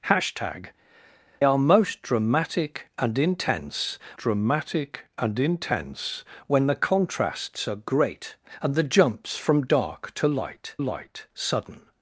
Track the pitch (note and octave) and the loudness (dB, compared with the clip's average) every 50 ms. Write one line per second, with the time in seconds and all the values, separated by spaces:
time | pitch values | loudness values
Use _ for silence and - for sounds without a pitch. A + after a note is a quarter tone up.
0 | - - G3 F#3 - - - - A2+ E2+ D2+ F#2 F#2 - _ _ _ _ _ - | 2 2 0 0 0 -4 -6 -6 -8 -8 -8 -10 -14 -18 _ _ _ _ _ -20
1 | - - - _ _ _ _ _ C#3 C#3 C3+ C#3 C3+ C#3+ F3+ A3 G3+ - - _ | -20 -20 -20 _ _ _ _ _ 4 4 6 4 6 6 6 6 6 2 -4 _
2 | - - B2+ A2 G#2+ A2 B2+ D#3 D#3+ - - F3 D#3 D3 _ - - _ _ - | -2 0 0 2 4 2 2 2 0 0 -2 -4 -4 -4 _ -14 -16 _ _ -2
3 | C3 A#2 A2 C3 D3 F3+ F#3 F3+ - - A2+ E2+ D2 D2 - - - - - - | -2 0 2 2 2 2 0 0 -2 -2 -2 -2 -6 -10 -8 -8 -8 -8 -8 -12
4 | - - - - - B2 G#2+ G#2 G#2 A2+ C#3+ D3+ - - - D#3+ C#3+ C#3 - - | -18 -20 -18 -4 -2 -2 0 2 2 2 0 0 -2 -2 -4 -4 -4 -4 -10 -18
5 | - _ _ - B2+ A2+ G#2 A#2 C3+ D#3 F3 E3+ - - C3+ F2 D2+ C2+ - - | -18 _ _ -2 -2 -2 0 0 0 0 0 -2 -2 -2 -2 -2 -2 -8 -12 -10
6 | - - - - - - - - - - C#3+ C3+ C3+ C#3 C#3 - - - F#3+ F#3+ | -10 -10 -10 -10 -14 -18 -20 -20 -2 2 2 4 4 2 0 0 0 2 2 2
7 | F#3+ - - - G#2+ D#2+ - - - - _ - - - G#2 G#2 G#2+ - C3 C#3+ | 2 0 0 0 0 0 0 -6 -10 -10 _ -8 -6 -6 -6 -6 -4 -2 2 2
8 | D3 G#2 - _ - - - _ _ - - - - C#3+ C3+ D#3 D#3 C3+ - G3 | 2 0 -2 _ -16 -18 -18 _ _ -20 -12 -6 -4 -2 0 0 -2 4 4 4
9 | F3 B2+ G#2+ - - - - - - - D3 D3 C3+ - D#3 C3+ G2 D#2 D2+ - | 4 4 2 -4 -10 -12 -12 -2 2 4 4 4 4 4 2 2 2 -2 -6 -12
10 | - - _ - - D3 D3 B2+ F2 D2 - _ - - - - C#3+ B2 E2+ C#2+ | -14 -12 _ -2 0 0 0 -2 -4 -6 -10 _ -18 -14 -8 -6 -4 -4 -4 -6
11 | - - _ - - _ _ - - - - A2+ - - D2+ D#2 _ _ _ _ | -10 -14 _ -20 -20 _ _ -10 -6 -2 -2 -2 -4 -6 -20 -20 _ _ _ _